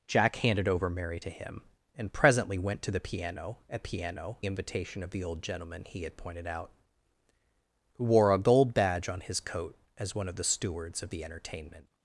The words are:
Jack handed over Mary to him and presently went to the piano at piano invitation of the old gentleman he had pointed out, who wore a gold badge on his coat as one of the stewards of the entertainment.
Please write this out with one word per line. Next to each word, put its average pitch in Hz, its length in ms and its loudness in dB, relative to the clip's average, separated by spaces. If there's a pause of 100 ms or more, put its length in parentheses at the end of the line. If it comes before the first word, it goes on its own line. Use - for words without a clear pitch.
Jack 113 300 4
handed 101 300 2
over 90 220 2
Mary 85 300 -4
to - 100 -10
him - 340 -12 (320)
and 110 180 -8
presently 120 440 4
went 98 240 -4
to - 100 -4
the 92 100 0
piano 85 580 -8 (100)
at - 140 -8
piano 87 640 -8
invitation 95 580 -4
of 87 80 -8
the 95 120 -4
old 85 180 -6
gentleman 87 440 -8
he - 180 -10
had 78 140 -10
pointed 85 300 -10
out, 82 240 -6 (1200)
who 123 100 -6
wore 110 300 8
a 98 60 6
gold 123 340 6
badge 92 360 2
on 92 120 -6
his - 180 -6
coat - 380 -6 (200)
as 98 180 -8
one 98 140 -4
of 92 60 -8
the 110 80 -6
stewards 85 600 -4
of 85 60 -12
the 80 140 -8
entertainment. 80 640 -12 (180)